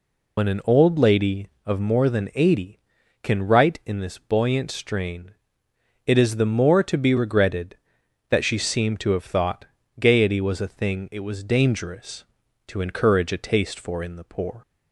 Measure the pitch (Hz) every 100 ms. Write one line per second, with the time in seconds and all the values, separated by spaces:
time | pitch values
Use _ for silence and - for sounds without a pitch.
0 | _ _ _ - 101 98 - 123 170 160
1 | 117 104 98 98 98 _ - 98 104 117
2 | 135 117 98 120 170 165 92 - _ _
3 | _ _ - 101 98 113 156 - - 101
4 | 92 - _ 107 120 131 - - - 101
5 | 90 87 90 _ _ _ _ _ _ _
6 | - 123 120 110 110 113 135 185 190 156
7 | 131 127 113 107 98 90 87 - _ _
8 | _ _ _ 104 - 107 - 123 110 107
9 | 110 92 - 95 87 - - _ _ -
10 | 117 120 104 98 95 95 98 _ 104 95
11 | 95 104 101 98 101 123 135 110 87 82
12 | - - _ _ _ _ - 98 92 -
13 | 117 98 85 92 - 107 95 - - 87
14 | 87 85 - - 90 120 _ _ _